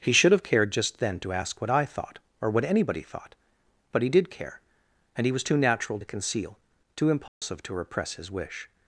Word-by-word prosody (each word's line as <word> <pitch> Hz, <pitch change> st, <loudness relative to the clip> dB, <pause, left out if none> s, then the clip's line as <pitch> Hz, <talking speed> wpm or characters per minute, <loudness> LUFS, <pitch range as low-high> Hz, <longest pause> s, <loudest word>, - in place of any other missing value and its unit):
He 125 Hz, -, +1 dB
should 175 Hz, +9 st, +9 dB
have 205 Hz, -2 st, +7 dB
cared 105 Hz, -, +3 dB
just 110 Hz, 0 st, 0 dB
then 105 Hz, -8 st, -2 dB
to 95 Hz, -, -7 dB
ask 95 Hz, +4 st, -4 dB
what 110 Hz, -, -4 dB
I 145 Hz, +3 st, +4 dB
thought, -, -, -10 dB, 0.2 s
or 110 Hz, -, 0 dB
what 115 Hz, +2 st, +2 dB
anybody 205 Hz, +1 st, +1 dB
thought, -, -, -14 dB, 0.6 s
but -, -, +1 dB
he 125 Hz, -, +2 dB
did 185 Hz, +4 st, +4 dB
care, -, -, -11 dB, 0.5 s
and 120 Hz, -, -1 dB
he 125 Hz, -, +3 dB
was 130 Hz, -1 st, -1 dB
too 150 Hz, -, +2 dB
natural 115 Hz, -6 st, +2 dB
to 105 Hz, -, -11 dB
conceal, 105 Hz, -4 st, -4 dB, 0.4 s
too 155 Hz, +1 st, +3 dB
impulsive 145 Hz, -2 st, -5 dB
to -, -, -8 dB
repress -, -, -5 dB
his 80 Hz, +5 st, -13 dB
wish. 95 Hz, -1 st, -8 dB
120 Hz, 215 wpm, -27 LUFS, 105-150 Hz, 0.6 s, should